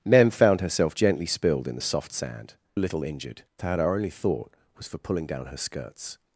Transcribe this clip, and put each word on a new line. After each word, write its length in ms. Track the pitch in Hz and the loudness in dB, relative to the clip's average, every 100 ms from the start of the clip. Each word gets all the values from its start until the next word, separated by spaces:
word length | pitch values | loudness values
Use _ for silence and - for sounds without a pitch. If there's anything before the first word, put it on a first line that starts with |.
Mem 280 | 101 127 117 | 6 6 6
found 300 | - 110 92 | 6 6 6
herself 340 | 92 - 82 | 0 0 0
gently 320 | - 104 78 85 | 4 2 2 -4
spilled 400 | - 90 69 64 | 0 0 0 -4
in 80 | |
the 60 | 62 | -8
soft 340 | - 73 - | -4 -4 -6
sand, 400 | - 65 57 55 _ _ | -10 -10 -10 -16 _ _
little 280 | - 95 85 | -4 -2 -2
injured 420 | 71 73 65 57 _ _ | -6 -8 -12 -16 _ _
that 200 | 90 87 | -4 0
her 160 | 80 | 2
only 160 | 98 98 | 0 -4
thought 420 | - 104 65 - _ _ _ | -2 -2 -2 -6 _ _ _
was 100 | - | -14
for 120 | - | -12
pulling 280 | - 90 78 | -4 -4 -4
down 200 | 69 65 | -8 -8
her 100 | 69 | -10
skirts. 640 | - 73 57 - - - _ | -10 -10 -12 -14 -16 -18 _